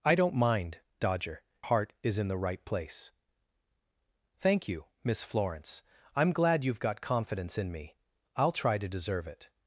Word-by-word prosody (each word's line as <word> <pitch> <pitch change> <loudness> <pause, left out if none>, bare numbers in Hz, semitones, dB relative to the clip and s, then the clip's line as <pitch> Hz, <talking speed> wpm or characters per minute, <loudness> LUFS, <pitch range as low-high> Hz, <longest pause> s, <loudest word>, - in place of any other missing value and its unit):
"I 155 +2 +8
don't 180 0 +4
mind, 115 -9 +2 0.2
Dodger; 95 -1 -1 0.2
heart 110 -3 +1
is 110 -4 +1
in 105 -2 0
the 95 -1 -1
right 95 0 -3
place." - - -4 1.3
"Thank 190 - +3
you, 80 -6 -5 0.2
Miss 115 -3 +2
Florence. 95 -8 -2 0.3
I'm 155 +5 +5
glad 165 -4 +4
you've 125 -4 0
got 110 -2 -1
confidence 110 -7 -1
in 95 -4 -1
me. 80 -2 -11 0.4
I'll - - +4
try 105 - +2
to 100 -1 -5
deserve 90 -2 -2
it." - - -15
105 Hz, 160 wpm, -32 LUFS, 90-125 Hz, 1.3 s, I